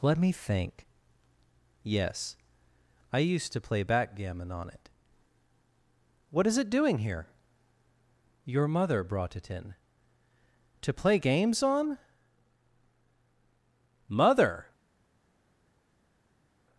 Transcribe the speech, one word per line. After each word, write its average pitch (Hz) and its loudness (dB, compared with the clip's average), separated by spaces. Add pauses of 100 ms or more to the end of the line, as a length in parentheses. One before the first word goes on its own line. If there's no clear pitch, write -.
Let 151 2
me 180 2
think. - -4 (960)
Yes, 101 -2 (760)
I 123 0
used 165 -2
to 117 -4
play 104 -2
backgammon 95 -2
on 87 -8
it. - -20 (1400)
What 175 2
is 220 2
it 254 -2
doing 247 2
here?' 98 -4 (1160)
'Your 143 0
mother 156 2
brought 92 -4
it - -12
in.' 95 -10 (1080)
'To - -2
play 202 2
games 180 2
on? 285 0 (2000)
Mother!' 143 2 (2000)